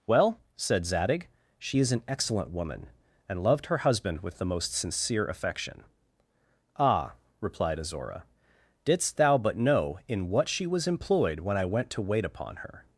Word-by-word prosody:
"Well," 225 +2 +5
said 85 - +1
Zadig, 95 - 0 0.3
"she 135 - -2
is 135 -2 +4
an 120 -1 0
excellent 125 -7 -1
woman, 85 -4 -7 0.4
and 90 -3 -5
loved 145 +1 +3
her 170 -2 +1
husband 105 - +1
with 85 +1 -9
the - - -2
most 85 -8 -2
sincere 65 - 0
affection." - - -5 0.9
"Ah," - - +3 0.3
replied 80 -1 -2
Azora, 80 +1 -8 0.6
"didst 170 +4 +2
thou 145 -2 +7
but 110 -4 -1
know 115 - +2
in 95 -7 -3
what 105 - +3
she 185 - -1
was 180 -1 0
employed 175 - +1
when 100 +3 -1
I 95 - +1
went 120 +7 -1
to - - -3
wait 105 +2 0
upon - - -8
her!" - - -14
110 Hz, 165 wpm, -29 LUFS, 90-145 Hz, 0.9 s, thou